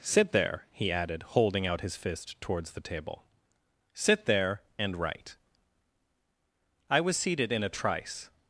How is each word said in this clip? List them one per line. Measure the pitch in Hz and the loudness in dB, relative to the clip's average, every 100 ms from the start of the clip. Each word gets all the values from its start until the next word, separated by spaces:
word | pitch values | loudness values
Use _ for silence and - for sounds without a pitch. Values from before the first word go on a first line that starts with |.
"Sit | - - 202 | 4 4 6
there," | 101 87 - - | 4 2 -4 -10
he | - 101 | -4 -2
added, | 87 85 80 - | 0 -2 -6 0
holding | 127 107 98 | 4 4 2
out | 92 87 | 0 -2
his | 95 | -4
fist | - 95 82 - - | -6 -6 -6 -10 -12
towards | - 87 82 | -4 -4 -4
the | - | -14
table. | - 82 76 - _ _ _ _ _ _ _ | -8 -8 -8 -14 _ _ _ _ _ _ _
"Sit | - - 208 - | -2 2 2 4
there, | 101 95 104 _ - | 2 2 -2 _ -6
and | 101 | -4
write." | 87 82 - - - _ _ _ _ _ _ _ _ _ _ _ _ _ _ _ | -2 -4 -6 -16 -20 _ _ _ _ _ _ _ _ _ _ _ _ _ _ _
I | 143 | 2
was | 175 175 | 2 0
seated | 190 165 113 | -2 0 0
in | 117 | 0
a | 101 | -2
trice. | - 104 80 - - - _ | -2 -2 -2 -6 -14 -16 _